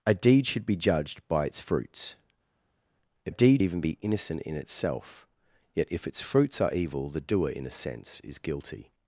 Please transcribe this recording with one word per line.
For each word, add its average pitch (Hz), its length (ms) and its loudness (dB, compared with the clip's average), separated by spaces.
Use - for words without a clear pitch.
A 110 80 4
deed 127 340 6
should - 180 -4
be 104 100 2
judged 80 520 0
by 76 180 2
its - 160 -4
fruits; - 560 -4
it - 80 -6
deed 127 340 6
even 90 220 2
be 80 220 -2
innocent 104 400 -2
in 78 140 -8
itself, - 680 -6
yet 80 160 0
if - 160 -6
its - 160 -6
fruits - 380 0
are 101 140 0
evil 71 360 -2
the 73 120 -6
doer 87 280 0
in 65 160 -8
a 64 60 -10
sense - 500 -10
is - 180 -14
guilty. 71 520 -8